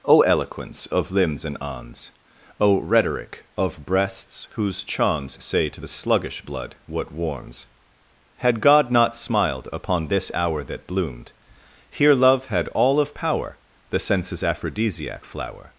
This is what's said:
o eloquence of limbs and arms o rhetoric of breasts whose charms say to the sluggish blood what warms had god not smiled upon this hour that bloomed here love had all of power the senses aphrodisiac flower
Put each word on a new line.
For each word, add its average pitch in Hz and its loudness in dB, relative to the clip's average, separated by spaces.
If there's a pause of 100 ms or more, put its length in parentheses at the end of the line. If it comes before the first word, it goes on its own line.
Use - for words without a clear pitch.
o 156 8
eloquence - 0
of 87 -2
limbs 85 0
and 73 -4
arms 62 -8 (480)
o 101 4
rhetoric 78 0 (100)
of 80 -2
breasts - -2
whose 101 -2
charms 78 -2
say 85 0
to - -12
the 73 -8
sluggish 101 -2
blood 67 -8 (100)
what 80 -4
warms 73 -6 (720)
had 120 2
god 139 6
not 120 4
smiled 87 0
upon 82 -2
this 95 0
hour 82 -2
that 67 -8
bloomed 76 -4 (580)
here 143 4
love 131 4
had 90 -2
all 135 2
of - -4
power 95 -4 (320)
the 92 0
senses 92 0
aphrodisiac 82 -2
flower 55 -10